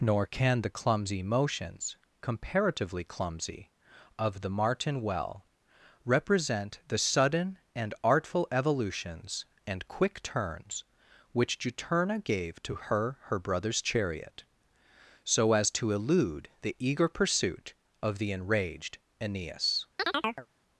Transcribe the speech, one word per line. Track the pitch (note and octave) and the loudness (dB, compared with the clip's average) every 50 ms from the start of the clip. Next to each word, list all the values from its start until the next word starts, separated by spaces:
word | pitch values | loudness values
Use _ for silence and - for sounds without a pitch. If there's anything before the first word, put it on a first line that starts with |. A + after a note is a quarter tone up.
| A#2+ | 4
Nor | A2 G#2 G2+ G2+ | 4 4 4 2
can | - - - C3 B2+ B2+ A#2+ G#2+ | 0 0 0 2 2 2 2 0
the | G2+ | -4
clumsy | _ - - B2+ A2 G#2 G#2 F#2+ G2+ F#2+ | _ 0 2 2 2 2 0 -2 -4 -4
motions | F#2 G2 A2+ B2+ C#3+ C#3 - - F2+ E2+ F#2+ G2 - - - _ _ _ _ _ | -2 0 0 2 2 0 -2 -6 -8 -10 -10 -10 -10 -10 -10 _ _ _ _ _
(comparatively | - - A#2 - - - - F#3+ G#3+ F#3+ - - G#2+ F2 F#2+ F2 E2+ | -6 -6 -6 -6 -8 -2 0 2 2 2 0 -2 -4 -4 -4 -8 -8
clumsy) | _ - - F#2+ E2+ D#2+ D#2+ - - E2 - G2+ _ _ _ _ _ - - - - _ | _ -6 -4 -4 -4 -4 -6 -8 -8 -8 -12 -16 _ _ _ _ _ -20 -20 -20 -18 _
of | - A2 A2 G2 G2 | -2 -2 -2 -2 -2
the | G2 F#2+ | -6 -4
martin | G2 G2+ G#2+ A2+ B2+ - - D#3 C#3+ C3+ A2 | 0 0 2 0 0 0 -2 -4 -2 -2 -2
well | G#2 F#2 E2+ A#1+ G1+ - F#2+ _ _ _ _ _ _ _ _ - - _ _ _ | -2 -2 -2 -4 -4 -6 -12 _ _ _ _ _ _ _ _ -20 -20 _ _ _
represent | A#2 B2 D3+ - - G3+ F#3 D3+ - A#2+ G#2 G2+ G2+ - - _ | 2 2 2 4 2 2 2 2 0 -2 -2 -2 -6 -10 -14 _
the | - A2+ | -4 -2
sudden | G#2+ - - - C#3+ C3+ C#3+ D3+ E3+ F3+ F#3+ F#3+ - _ _ _ | 0 2 2 4 4 4 4 4 0 -2 -2 -6 -10 _ _ _
and | A#2+ A2+ G#2+ - - - | -4 -4 -4 -4 2 4
artful | A2+ C3 D#3 - - - F3 F3 - | 6 6 6 4 0 0 0 0 2
evolutions | - C3 C3 D#3 D3 C3+ A2+ G2 - - - F2+ E2 E2+ F#2 G2 - - - _ _ _ _ | 0 2 2 2 2 2 0 0 -2 -4 -8 -8 -10 -10 -10 -8 -8 -8 -8 _ _ _ _
and | - F#2+ F#2+ - | -6 -6 -6 -8
quick | - - - F#3 G3+ _ - - | -12 0 0 0 0 _ -6 -12
turns | - - B2 G#2 E2+ D#2+ - - - - - - _ _ _ _ _ - - _ _ - | -4 -4 -2 -2 -2 -6 -8 -10 -10 -10 -10 -10 _ _ _ _ _ -20 -20 _ _ 2
which | A#2+ A#2+ - - _ | 2 2 2 0 _
Juturna | - B2+ - - - - E3+ E3+ F3+ G3 G#3+ | -4 -6 -6 -6 -4 0 0 0 2 0 -2
gave | A3 - - A2 F#2 F2 E2 - - - | -4 0 0 0 0 -2 -4 -8 -10 -8
to | - - | -8 -8
her | - - - A2+ G#2 A2 B2 C3+ _ - | -8 0 0 2 2 2 -2 -4 _ -4
her | - A2+ | -4 -4
brother's | G2 F2+ - F#2 F2+ F#2+ A2 A#2 - | -2 0 0 -2 0 0 0 -2 0
chariot, | - - - A#2+ G2+ F2 D#2+ D2+ - - _ - - _ _ _ _ _ _ _ _ _ _ - - - - _ _ | -2 2 2 2 2 2 -2 -6 -10 -12 _ -20 -20 _ _ _ _ _ _ _ _ _ _ -20 -20 -20 -20 _ _
so | - - - A2+ A2 A2 | 0 2 4 6 6 6
as | G#2+ G#2+ - | 6 4 2
to | - - B2 A2 | 0 0 0 0
elude | G2+ G2+ G#2+ C3 E3+ F#3 C3 F2+ D2+ C#2+ - - _ _ | 0 0 2 4 4 4 4 2 -2 -8 -12 -14 _ _
the | - G#2+ - _ | -6 -6 -4 _
eager | B2 C3 C#3+ D3 E3+ D#3+ | -2 -2 2 2 2 0
pursuit | _ - G3+ - - - - F#2+ - - _ - - _ _ _ _ _ | _ 0 2 2 2 2 2 0 -2 -4 _ -18 -18 _ _ _ _ _
of | - G#2+ G#2 G2+ | -2 -2 0 0
the | A2 G2+ | -2 -2
enraged | G2 F#2 F#2 F#2+ A2 G#2+ F#2+ E2+ D2+ - - - - - _ _ _ _ | -2 -4 0 2 2 2 2 0 -4 -8 -10 -12 -12 -12 _ _ _ _
Aeneas. | A2 G#2 G2+ F#2+ F2 D#2 - - - - - - - _ _ - G#4 E4+ - D4 - A3 A#3+ - - _ _ _ _ _ _ | -6 -4 -4 -4 -4 -6 -6 -2 0 0 0 0 -4 _ _ -4 -2 0 0 0 -2 -2 -4 -6 -14 _ _ _ _ _ _